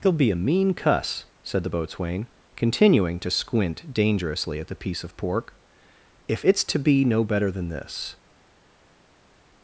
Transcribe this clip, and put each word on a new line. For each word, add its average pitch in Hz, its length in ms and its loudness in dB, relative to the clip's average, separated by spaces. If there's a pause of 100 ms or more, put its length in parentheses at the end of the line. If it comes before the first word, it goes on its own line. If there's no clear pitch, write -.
'He'll 196 100 4
be 147 200 2
a 90 40 0
mean 180 380 2
cuss,' - 520 -2 (180)
said 92 200 -2
the 90 60 -4
boatswain, 87 600 -4 (260)
continuing 117 640 4
to - 140 -6
squint 104 600 -2
dangerously 90 680 -2
at 82 80 -10
the 90 80 -8
piece - 260 -6
of - 140 -14
pork, 98 440 -6 (680)
'if 110 160 -4
it's 185 200 4
to - 140 -4
be 139 260 4
no 113 200 4
better 104 260 0
than 92 180 -4
this.' - 480 -10 (1500)